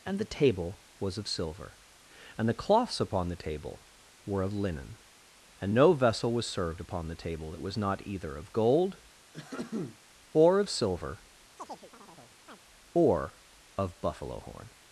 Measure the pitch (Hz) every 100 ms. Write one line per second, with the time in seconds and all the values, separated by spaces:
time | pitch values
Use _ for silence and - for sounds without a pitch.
0 | - 196 214 - 143 92 85 - - -
1 | 98 92 101 - 82 92 60 - - -
2 | - - - - 113 117 - 214 247 -
3 | 95 98 87 87 80 76 76 - - -
4 | - - - 98 92 101 101 76 58 58
5 | - - - - - - 95 110 160 151
6 | 123 107 120 120 - - 85 82 87 90
7 | 80 82 85 80 78 87 85 98 101 98
8 | - 95 80 71 - 117 110 151 190 185
9 | - - - 156 - 262 - 220 135 -
10 | - - - 156 165 196 202 - 104 87
11 | 69 87 - - - - 214 - 190 240
12 | 190 160 120 - - 240 - - - 170
13 | 151 85 69 - - - - - 95 -
14 | 87 - 65 57 - 50 - - -